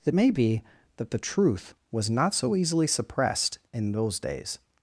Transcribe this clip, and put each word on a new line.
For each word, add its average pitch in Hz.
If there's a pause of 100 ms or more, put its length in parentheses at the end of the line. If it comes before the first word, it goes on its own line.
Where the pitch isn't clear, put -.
It 151
may 226
be 110 (340)
that 117
the -
truth - (160)
was 110
not 143
so 214
easily 165
suppressed - (140)
in 107
those 107
days. - (240)